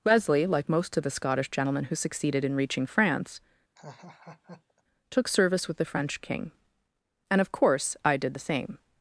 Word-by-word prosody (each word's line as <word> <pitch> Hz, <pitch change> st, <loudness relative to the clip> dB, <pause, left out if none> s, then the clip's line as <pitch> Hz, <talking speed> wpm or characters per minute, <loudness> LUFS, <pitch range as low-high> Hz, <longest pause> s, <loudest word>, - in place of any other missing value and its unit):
"Wesley, 205 Hz, -9 st, +5 dB
like 150 Hz, -5 st, 0 dB
most 170 Hz, +1 st, -1 dB
of 165 Hz, -, +2 dB
the 140 Hz, -, -3 dB
Scottish 135 Hz, 0 st, -2 dB
gentlemen 135 Hz, 0 st, -1 dB
who 150 Hz, -, -5 dB
succeeded 150 Hz, -3 st, -2 dB
in 140 Hz, 0 st, -1 dB
reaching 135 Hz, -1 st, -1 dB
France, 215 Hz, +10 st, +1 dB, 1.7 s
took 255 Hz, -2 st, +1 dB
service 185 Hz, -4 st, +3 dB
with 165 Hz, -, -5 dB
the 160 Hz, -, 0 dB
French 145 Hz, -2 st, -4 dB
king, -, -, -7 dB, 0.8 s
and, 195 Hz, 0 st, +5 dB
of 190 Hz, -, -1 dB
course, 135 Hz, +1 st, +2 dB
I 150 Hz, -2 st, +5 dB
did 130 Hz, -1 st, -4 dB
the -, -, -10 dB
same. -, -, -4 dB
150 Hz, 165 wpm, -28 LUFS, 135-180 Hz, 1.7 s, Wesley